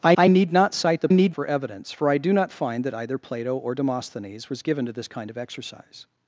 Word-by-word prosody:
I 165 Hz, +1 st, +8 dB
I 175 Hz, +1 st, +7 dB
need 185 Hz, -1 st, +5 dB
not 190 Hz, +2 st, +4 dB
cite 165 Hz, -2 st, +1 dB
the 155 Hz, -, 0 dB
need 185 Hz, -3 st, +5 dB
for 145 Hz, -3 st, -6 dB
evidence, 135 Hz, -8 st, -5 dB
for 145 Hz, -1 st, 0 dB
I 145 Hz, -, +3 dB
do 180 Hz, +7 st, 0 dB
not 190 Hz, -2 st, +2 dB
find 120 Hz, +1 st, -4 dB
that 135 Hz, -4 st, -5 dB
either 125 Hz, +4 st, -6 dB
Plato 125 Hz, +1 st, -6 dB
or 125 Hz, -1 st, -5 dB
Demosthenes 125 Hz, -5 st, -6 dB
was 135 Hz, -1 st, -8 dB
given 145 Hz, -5 st, -2 dB
to 120 Hz, -, -8 dB
this 115 Hz, +1 st, -10 dB
kind 110 Hz, -3 st, -11 dB
of 115 Hz, -, -15 dB
exercise. 120 Hz, -, -13 dB
135 Hz, 250 wpm, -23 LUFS, 120-165 Hz, -, I